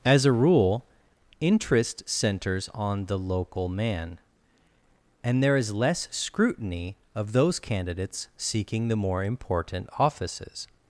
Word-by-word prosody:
As 135 +2 +7
a 140 - +8
rule, 120 - +5 0.5
interest 155 - +2
centers 95 -2 0
on 100 -2 -3
the 100 -2 -2
local 90 0 -3
man, 90 -4 -4 1.0
and 125 +2 +2
there 140 0 +5
is 115 -6 +1
less 125 +11 0
scrutiny 100 - -1 0.2
of 105 0 -4
those 155 +8 +4
candidates 95 -2 -5
seeking 110 +2 -2
the 110 - +1
more 95 -2 -1
important 90 -5 -4
offices." - - -1
105 Hz, 120 wpm, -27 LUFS, 95-125 Hz, 1.0 s, a